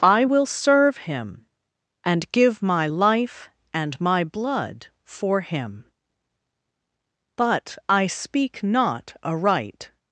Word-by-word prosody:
I 200 +7 +7
will 280 +1 +4
serve 280 - +3
Him 115 - -8 0.6
and 175 0 0
give 245 -4 +3
my 175 -5 +1
life 210 +10 +1 0.2
and 150 -4 -4
my 180 0 +2
blood 225 - -5 0.2
for 195 -1 -2
Him. 125 - -8 1.5
But 240 +5 -1
I 195 0 +5
speak 270 - -3
not 210 - -1
aright. 165 - -1
195 Hz, 105 wpm, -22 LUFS, 160-245 Hz, 1.5 s, I